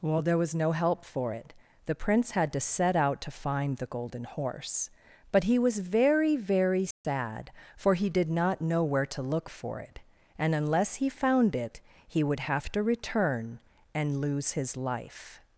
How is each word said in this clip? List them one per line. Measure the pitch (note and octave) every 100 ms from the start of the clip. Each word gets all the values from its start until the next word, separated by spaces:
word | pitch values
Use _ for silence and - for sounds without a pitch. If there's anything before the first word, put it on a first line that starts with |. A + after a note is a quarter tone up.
Well, | D#3 D#3
there | D#3+ E3+
was | E3+
no | D#3+ D#3+
help | D#3+ E3+ F3
for | - C3+ B2
it; | A2+ - - - _ -
the |
Prince | D#3 - A3 A#3
had | G3 D#3
to | C#3
set | - - F3+
out | F3+ C#3+ C#3
to | -
find | - C#3+ C#3 C#3+ C3
the | B2
Golden | A#2+ A#2+ A#2+
Horse, | A#2+ - C3 - - - - - - - -
but | G3
he | F#3 B3
was | B3 G#3
very | F3+ G#3+ C4+ D#4 D#4 D4
very | F#3+ F#3+ F#3 F#3
sad, | F#3+ - D#3 C#3 A#2 A2+ - - - -
for | G3+
he | F3+ G3+
did | F3 E3
not | E3 F3+ F3+
know | D#3+ E3+
where | D#3+ C#3 C3+
to | -
look | C3 D#3+ -
for | - A#2 A2+
it, | A2+ - - _ _ -
and | D#3+
unless | D#3 D3+ E3 G#3
he | - C4+
found | - C4 C4 A3+
it | B2+ A#2 - _ - -
he | D#3+
would | D3 C#3+
have | C3+ C#3+ -
to | G3+
return | G#3 A#3 - A3+ F3 A#2+ A2+ A#2 _ _ _
and | D#3 D3 C#3
lose | D3 C#3+ -
his | - C3 B2+
life. | C3 A#2+ - - - - _